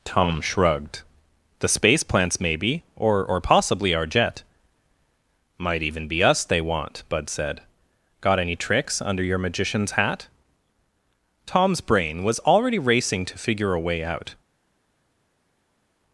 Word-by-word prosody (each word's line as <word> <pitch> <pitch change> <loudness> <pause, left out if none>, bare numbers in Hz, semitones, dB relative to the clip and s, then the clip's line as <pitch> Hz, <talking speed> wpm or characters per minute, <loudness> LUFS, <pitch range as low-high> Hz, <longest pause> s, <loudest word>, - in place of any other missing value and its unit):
Tom 85 -4 0
shrugged. 75 +1 0 0.6
"The - - 0
space - - +5
plants 90 0 0
maybe 100 - -1
or 105 -3 +1
or 90 -1 -2
possibly 95 0 +3
our 80 -1 0
jet." 80 - 0 1.1
"Might 85 -2 -2
even 80 0 -4
be - - +1
us - - +5
they 85 - +1
want," 80 -2 -5
Bud - - -4
said. - - -5 0.6
"Got 95 -1 +3
any 85 -1 -2
tricks - - -1
under 95 -2 -3
your 95 0 -1
magician's 95 +3 -2
hat?" - - 0 1.2
Tom's 185 -1 +2
brain 85 0 0
was 115 +2 0
already 225 +3 +3
racing 120 - +1
to - - -10
figure 105 -4 -1
a 85 - -1
way 85 0 -3
out. 85 +1 -8
90 Hz, 135 wpm, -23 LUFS, 85-105 Hz, 1.2 s, space